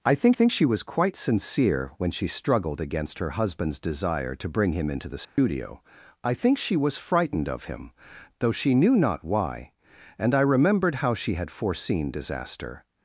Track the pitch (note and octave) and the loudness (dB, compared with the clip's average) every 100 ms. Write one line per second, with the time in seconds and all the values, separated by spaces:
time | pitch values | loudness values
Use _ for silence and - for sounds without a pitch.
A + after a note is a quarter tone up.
0 | - C#3+ A#3+ B3 A#3 - C#3 G#2+ - - | 2 4 4 6 2 4 2 2 -2 0
1 | F#3+ - - A2 - - A#2 C2+ C2+ - | 0 0 0 0 0 2 2 2 -4 -4
2 | F2+ - F2 - - A#2 D#2+ D2 D2 D#2+ | -4 -2 -4 -4 0 0 0 -4 -4 -4
3 | D#2 - D#2+ C#2+ G#2+ - E2 D2 F2 D2 | -4 -4 -6 -2 -2 0 -4 -2 -4 -4
4 | F2 D#2 B1+ C#2 E2+ F2+ G2+ E2+ D2 C#2 | -2 -2 -4 -6 -4 0 0 0 -2 -4
5 | - C2+ - - B2 C#2 A#1 - _ - | -8 -10 -6 0 0 -2 -8 -14 _ -20
6 | - _ A#2+ B2 A#3+ C#4 - E3 C#3+ - | -20 _ -6 0 2 2 0 0 0 -4
7 | - F3 F3 F2 C#2+ B1+ - C2 A#1+ _ | -2 0 0 -2 -2 -6 -8 -10 -12 _
8 | - - - _ A#2 A2 C#3+ B2+ F#3+ B3+ | -20 -20 -20 _ -2 0 2 4 6 4
9 | C3 D#2 D#2 G#2 E2 A#1+ C2 _ _ - | 2 0 -2 -2 -2 -6 -14 _ _ -20
10 | - - A2+ C3+ C#3 C3 E3+ G#3 F3+ C3+ | -20 -2 2 4 4 6 4 4 0 0
11 | C3 A2+ - F2 E2+ - G#2+ E2+ - F#2 | -2 -2 -2 -4 -4 -4 -4 -2 -2 -2
12 | C#2+ D2 - C2+ B1+ - B1 B1+ _ _ | -2 -6 -6 -8 -8 -12 -12 -12 _ _